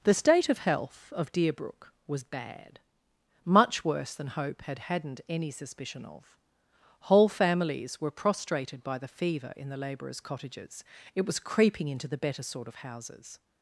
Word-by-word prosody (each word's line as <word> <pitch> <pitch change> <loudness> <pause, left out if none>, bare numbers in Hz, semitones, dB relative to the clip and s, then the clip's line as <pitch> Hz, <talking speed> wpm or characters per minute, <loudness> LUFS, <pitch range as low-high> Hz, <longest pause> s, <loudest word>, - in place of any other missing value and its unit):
The 205 -1 +7
state 315 - +6
of 280 -5 +2
health - - -2
of 170 -6 -4
Deerbrook 165 -4 -2 0.2
was 145 -2 -4
bad, - - -11 0.6
much 205 +7 +7
worse 155 -3 -2
than 150 - -8
Hope 140 +1 -5
had 140 -4 -8
hadn't 155 -2 -5
any 165 -3 -3
suspicion 135 -1 -10
of. - - -19 0.6
Whole 205 +2 +9
families 175 - +1
were 155 - -2
prostrated 145 -6 -2
by 135 +1 -5
the 135 +1 -11
fever 155 -6 -3
in 140 - -11
the 135 - -8
labourers' 135 - -8
cottages, - - -11 0.3
it 190 0 +1
was - - -2
creeping 210 -8 +3
into 135 +1 -6
the 150 - -5
better 140 -1 -3
sort 120 -2 -8
of 115 - -17
houses. 115 - -13
150 Hz, 165 wpm, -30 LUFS, 135-175 Hz, 0.6 s, Whole